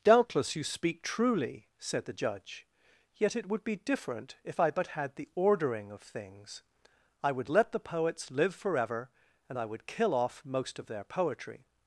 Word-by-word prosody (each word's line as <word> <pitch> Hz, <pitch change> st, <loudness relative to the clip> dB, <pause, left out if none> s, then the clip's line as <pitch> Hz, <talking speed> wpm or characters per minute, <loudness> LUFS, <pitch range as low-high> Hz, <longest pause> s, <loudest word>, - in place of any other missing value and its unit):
"Doubtless 235 Hz, -3 st, +8 dB
you 155 Hz, -, -3 dB
speak 170 Hz, +3 st, -1 dB
truly," 240 Hz, +2 st, +1 dB
said -, -, -3 dB
the -, -, -8 dB
Judge; -, -, -5 dB, 0.5 s
"yet 210 Hz, +1 st, +2 dB
it 230 Hz, -5 st, -3 dB
would 215 Hz, 0 st, -2 dB
be 220 Hz, -2 st, -1 dB
different 260 Hz, +8 st, -3 dB
if -, -, -8 dB
I 165 Hz, -3 st, +7 dB
but 180 Hz, +2 st, -1 dB
had 140 Hz, -1 st, -5 dB
the 150 Hz, -, -10 dB
ordering 125 Hz, -, +3 dB
of 100 Hz, 0 st, -14 dB
things. 100 Hz, 0 st, -12 dB, 0.6 s
I 140 Hz, -, +3 dB
would 130 Hz, -2 st, -5 dB
let 220 Hz, +2 st, +6 dB
the 225 Hz, -, -1 dB
poets 165 Hz, -2 st, -2 dB
live 165 Hz, +7 st, +3 dB
forever 120 Hz, -, -1 dB, 0.4 s
and 130 Hz, -, -7 dB
I 115 Hz, -2 st, -2 dB
would 110 Hz, +1 st, -10 dB
kill 225 Hz, 0 st, +2 dB
off 125 Hz, 0 st, +1 dB
most 130 Hz, -2 st, -3 dB
of -, -, -10 dB
their -, -, -8 dB
poetry." -, -, -3 dB
165 Hz, 180 wpm, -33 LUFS, 125-210 Hz, 0.6 s, Doubtless